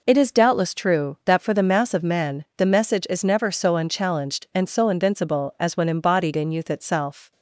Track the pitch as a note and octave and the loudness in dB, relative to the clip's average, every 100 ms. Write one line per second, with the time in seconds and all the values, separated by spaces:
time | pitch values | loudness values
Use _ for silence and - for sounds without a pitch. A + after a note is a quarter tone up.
0 | - B3+ C4+ - A#3+ B3 F3+ - G3 D#3+ | 4 4 4 4 4 2 -2 -2 0 0
1 | C#3+ C#3 - F#3 - G#3 F#3+ F#3+ A#3+ F3 | 0 -4 0 0 2 0 2 2 0 -2
2 | E3+ E3+ D3 C#3+ - - F#3+ G3 A3 G3+ | -2 -2 -4 -6 -12 -2 2 2 2 -2
3 | - F#3 F#3+ G#3 G#3+ - F#3 E3+ D#3+ - | -2 -2 0 0 -2 0 0 0 -2 -4
4 | F#3+ D#3+ C#3 - - F#3 F#3 - A3+ F3+ | -2 -2 -4 -8 -6 -4 -2 0 0 2
5 | G3 G3+ E3+ D3 C#3 _ F3 - E3 E3 | 0 -2 -2 -2 -4 _ -4 0 -2 0
6 | F3 F#3 F3 D#3 D3+ D#3+ D#3+ D3 - E3 | 2 2 0 -2 -2 -4 -4 -8 -4 -4
7 | C#3+ - - _ | -4 -10 -20 _